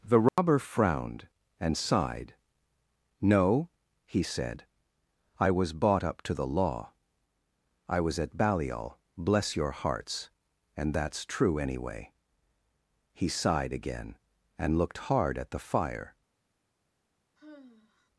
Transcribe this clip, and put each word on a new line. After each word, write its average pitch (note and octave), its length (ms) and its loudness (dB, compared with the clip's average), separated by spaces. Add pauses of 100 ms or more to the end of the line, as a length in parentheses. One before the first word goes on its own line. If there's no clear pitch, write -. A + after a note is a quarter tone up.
The A2+ 160 6
robber D3 400 4
frowned C2 680 0 (320)
and D#2+ 180 2
sighed. B1 560 -2 (880)
'No,' G2+ 480 4 (360)
he F#2 180 0
said, - 420 -6 (720)
'I F#2+ 120 4
was F2+ 220 0
bought F#2+ 300 2
up - 200 -4
to - 100 -4
the C2+ 140 -2
law. C#2 440 -2 (960)
I F2+ 120 0
was E2 200 0
at D2+ 180 -6
Balliol, C#2+ 600 -2 (200)
bless G2 380 2
your D2 160 0
hearts, - 580 -6 (460)
and D2+ 180 -2
that's D2+ 320 -4
true E2+ 340 0
anyway.' B1 520 -6 (1040)
He - 140 -2
sighed D2 460 0
again, A#1 440 -8 (400)
and D#2 200 0
looked E2+ 200 0
hard E2 400 0
at B1+ 140 -10
the D2 80 -8
fire. B1+ 560 -4 (2000)